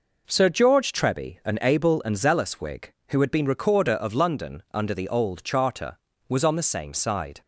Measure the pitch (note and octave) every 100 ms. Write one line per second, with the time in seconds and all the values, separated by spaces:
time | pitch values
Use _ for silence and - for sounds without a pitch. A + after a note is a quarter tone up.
0 | _ _ _ - F#3 E3+ B3 C#4 - -
1 | B2 D2+ C2 F2 G#2+ G#2+ B2+ D3+ E3 D#3+
2 | A2+ G#2 C3+ E3 G2 - D2+ C2+ - _
3 | _ C#3 C3+ D#3 C#3+ C3 - G3+ D3+ A2
4 | G#2+ A2+ F3 C#3 D2 D2 _ G#2+ G#2 F#2+
5 | F#2 A#2 G#2+ F2 - C3+ C3 - C#2+ -
6 | _ _ _ B2+ D#3 D#3+ D3+ F2+ D2 C#2+
7 | A#2+ G2 D2 C#2+